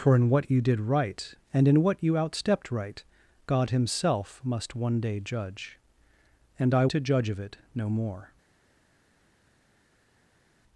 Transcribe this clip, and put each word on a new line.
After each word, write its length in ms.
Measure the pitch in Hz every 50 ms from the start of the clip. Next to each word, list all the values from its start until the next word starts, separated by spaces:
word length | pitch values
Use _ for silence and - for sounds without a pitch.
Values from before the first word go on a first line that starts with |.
For 140 | - 143 131
in 140 | 123 120 120
what 200 | 127 143 139 -
you 120 | 135 127
did 180 | 117 131 123 107
right 520 | 107 110 135 147 135 101 95 - - - - _ _ _ -
and 140 | 135 139
in 160 | 143 143 151 160
what 140 | 196 190 _
you 120 | - 160 160
outstepped 580 | 160 160 156 - - - 214 202 - - -
right, 320 | 123 113 98 101 104 - - _ _ _ _ _ _ _ _
God 240 | - 143 131 127 110
Himself 720 | 117 127 120 110 - - - 175 131 101 95 - - -
must 320 | - 127 120 110 - - -
one 280 | 117 117 120 117 117
day 180 | 110 113 104 104
judge, 580 | 98 - 120 117 101 95 95 - - - - _ _ _ _ _ _ _ _ _ _ _ _ _ _ _ _
and 160 | - 131 123 135
I 120 | 127 131
to 140 | 131 - 156
judge 260 | 135 127 139 131 117
of 100 | 107 104
it 200 | 95 101 104 - - _ _ _
no 140 | 120 110 104
more." 420 | 110 110 113 110 95 90 - - _ _ _ _ _ _ _ _ _ _ _ _ _ _ _ _ _ _ _ _ _ _ _ _ _ _ _ _ _ _ _ _ _ _ _ _ _ _ _ _ _ _ _ _ _ _ _ _ _